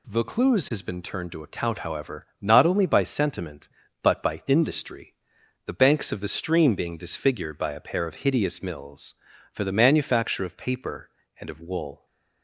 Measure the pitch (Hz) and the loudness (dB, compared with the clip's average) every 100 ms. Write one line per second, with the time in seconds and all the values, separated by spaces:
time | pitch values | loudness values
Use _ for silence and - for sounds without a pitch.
0 | - 107 113 - 262 226 - 104 - 90 | -2 -2 0 2 2 2 0 -4 -4 -6
1 | - 95 87 82 78 - 117 107 85 78 | -6 -6 -6 -8 -12 -4 -2 -2 -6 -6
2 | 76 76 _ _ 101 113 156 196 185 107 | -8 -12 _ _ 6 6 6 2 4 4
3 | 92 - 147 - 80 73 - _ _ _ | 2 0 -2 -2 -8 -10 -20 _ _ _
4 | 101 90 82 80 - 147 120 - - 69 | 0 2 -2 -4 2 2 2 -2 -8 -14
5 | - _ _ _ _ _ - 90 131 147 | -18 _ _ _ _ _ -12 4 4 4
6 | - 104 98 - - 170 151 95 87 82 | 0 -4 -4 -4 0 4 4 2 -2 -6
7 | 87 - 139 113 80 76 78 73 - 92 | -8 0 0 0 -6 -4 -4 -4 -6 -4
8 | 85 - 139 131 95 - 95 76 71 - | -4 -2 0 2 0 -2 -6 -8 -12 -12
9 | - - _ - _ - 98 101 123 151 | -12 -14 _ -20 _ -6 -2 4 6 4
10 | 139 120 113 - 92 - - 127 82 69 | 2 0 0 -4 -6 -6 -6 -4 -6 -8
11 | - _ _ _ 82 76 82 90 73 71 | -14 _ _ _ -12 -12 -6 -4 -4 -10
12 | _ _ _ _ | _ _ _ _